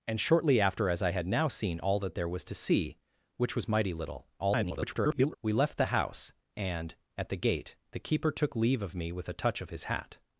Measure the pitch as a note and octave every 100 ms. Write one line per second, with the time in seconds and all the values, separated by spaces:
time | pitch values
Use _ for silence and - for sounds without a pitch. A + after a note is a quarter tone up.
0 | - A2 - E3+ D#3 A#2+ G2 - G2 F2
1 | F#2+ F#2 F2 A#2+ D#3 - G2 E2 F#2+ G2+
2 | F#2+ G2 E2+ F2 - - - C#3+ D2+ -
3 | _ _ _ - A#2+ B2 G#2+ G#2+ G2 E2
4 | D#2 C#2+ - _ G2 A#2 F2+ D2 - -
5 | G2+ - C#3+ - A2 G#2+ D3 - - A#2
6 | D2+ - - _ _ - F#2+ E2+ E2 -
7 | _ - F#2+ F#2 A#2+ D#2+ - - _ F#2
8 | - D3+ D#3 - D3 A#2 A2+ B2+ F#2+ F2
9 | E2+ F2 F2+ F2 A#2 - F2+ D#2 - -
10 | - - _